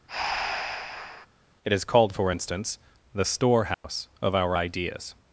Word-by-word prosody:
It 105 - -1
is 100 -2 +3
called, 115 -5 +5
for 95 -2 0
instance, 85 -8 -3 0.4
the - - +1
"storehouse 120 -6 +1
of 95 0 +1
our 90 -1 +3
ideas." 85 0 -3
95 Hz, 115 wpm, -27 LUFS, 90-105 Hz, 0.4 s, called